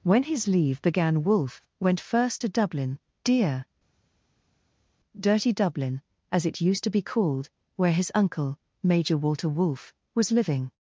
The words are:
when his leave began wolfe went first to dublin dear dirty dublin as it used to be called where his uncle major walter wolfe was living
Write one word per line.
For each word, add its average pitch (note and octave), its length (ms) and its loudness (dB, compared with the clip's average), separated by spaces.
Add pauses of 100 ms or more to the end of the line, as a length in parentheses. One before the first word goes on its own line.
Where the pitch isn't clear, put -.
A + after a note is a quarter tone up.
when G#3 200 4
his D4 240 -4
leave D#3+ 340 2
began D#3+ 400 0
wolfe D#3+ 400 0 (180)
went F#3 200 0
first A#3+ 420 -2
to A3+ 100 -4
dublin C#3+ 500 -2 (260)
dear F3+ 400 2 (1500)
dirty G#3 320 2
dublin C#3 500 -2 (300)
as E3+ 140 0
it - 160 -4
used F#3 240 0
to G#3 60 0
be G3+ 100 0
called D3 480 -2 (260)
where F3+ 160 2
his F3 240 0
uncle D#3+ 420 0 (280)
major E3+ 320 2
walter D3+ 320 -2
wolfe D3+ 440 -2 (220)
was A3+ 160 0
living D3 400 0 (220)